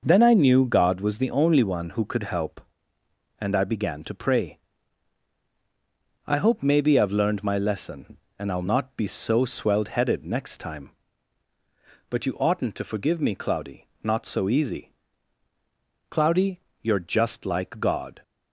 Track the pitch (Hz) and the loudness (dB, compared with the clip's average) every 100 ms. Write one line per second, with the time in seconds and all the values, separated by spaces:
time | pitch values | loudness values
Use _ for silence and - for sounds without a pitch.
0 | 127 190 233 226 135 127 131 107 87 92 | 4 6 8 6 6 4 4 4 4 2
1 | 104 107 127 131 165 156 101 87 85 113 | -2 -2 -2 2 2 4 2 -2 -4 -4
2 | 104 117 107 90 80 - _ _ _ _ | -2 -4 -2 -4 -4 -8 _ _ _ _
3 | _ _ _ _ 101 95 98 110 98 76 | _ _ _ _ -2 0 0 -2 -4 -6
4 | - 101 - 127 85 - _ _ _ _ | -10 -6 0 0 -2 -12 _ _ _ _
5 | _ _ _ _ _ _ _ _ _ _ | _ _ _ _ _ _ _ _ _ _
6 | _ _ - 147 196 226 139 147 143 135 | _ _ -4 0 0 2 2 2 4 4
7 | 101 101 104 104 101 101 101 101 - 71 | 4 2 0 0 -2 0 0 -2 -6 -10
8 | - - _ _ 101 90 92 123 - - | -16 -20 _ _ -4 -4 0 -2 -2 -6
9 | 104 - - 113 127 - 107 104 107 - | -4 -4 0 0 0 -2 0 0 0 -2
10 | 127 82 78 123 - - 85 76 69 _ | -2 -2 -4 -6 -6 -12 -12 -12 -16 _
11 | _ _ _ _ _ _ _ _ _ _ | _ _ _ _ _ _ _ _ _ _
12 | _ 120 135 - 143 185 120 - - 107 | _ -4 -4 0 0 0 -4 -6 -6 -4
13 | 135 170 135 95 - 82 76 - _ _ | -2 0 -2 -2 -4 -4 -4 -16 _ _
14 | 110 110 - 113 98 131 135 87 - _ | -4 -2 -2 -2 0 0 -2 -6 -12 _
15 | _ _ _ _ _ _ _ _ _ _ | _ _ _ _ _ _ _ _ _ _
16 | _ - 151 170 196 185 _ _ 110 101 | _ 0 2 2 0 -4 _ _ -2 -2
17 | 85 110 117 - 98 87 95 110 104 76 | 0 0 0 -2 -2 -2 -4 -2 -2 -2
18 | 67 - _ _ _ | -6 -16 _ _ _